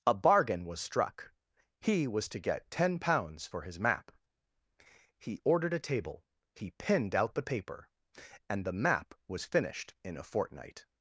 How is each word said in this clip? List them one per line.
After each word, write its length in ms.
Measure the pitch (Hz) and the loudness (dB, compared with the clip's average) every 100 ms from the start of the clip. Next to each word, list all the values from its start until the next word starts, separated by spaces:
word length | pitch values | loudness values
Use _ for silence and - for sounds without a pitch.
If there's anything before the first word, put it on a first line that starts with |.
| - | 2
A 80 | |
bargain 500 | 101 156 202 131 90 | 4 6 6 4 -2
was 160 | 87 85 | -4 -8
struck! 540 | - 123 98 - - _ _ _ _ _ | -2 0 0 -4 -20 _ _ _ _ _
he 260 | - 196 139 | 2 2 2
was 220 | 107 - | 0 -2
to 100 | 104 | -4
get 320 | 98 80 _ | -2 -2 _
ten 300 | - 180 170 | 0 0 2
pounds 480 | - 156 82 78 - | 2 0 0 -10 -10
for 160 | - | -8
his 160 | 90 87 | -8 0
map! 320 | 113 101 - _ _ _ _ _ _ _ - - _ _ | 0 0 -6 _ _ _ _ _ _ _ -20 -20 _ _
He 240 | - 104 | -8 0
ordered 300 | - 170 165 | 4 4 2
a 60 | 165 | -2
table; 440 | - 127 80 73 _ _ _ | -2 -2 -2 -12 _ _ _
he 140 | - 95 | -10 -10
pinned 460 | _ - 196 104 | _ 2 2 4
out 180 | 95 110 | 0 0
the 80 | - | -2
paper, 480 | - 113 - - - _ _ - - - _ | -4 -6 -6 -14 -14 _ _ -20 -20 -20 _
and 160 | 101 | -4
the 140 | 92 90 | -2 0
map 380 | 156 117 - - - | 0 0 -4 -20 -8
was 180 | 92 | -8
finished 500 | - 175 85 - - _ | 0 0 0 -8 -14 _
in 120 | 95 | -10
a 80 | 78 | -10
fortnight. 640 | - 110 92 73 - - - _ | -4 -2 -2 -6 -16 -18 -20 _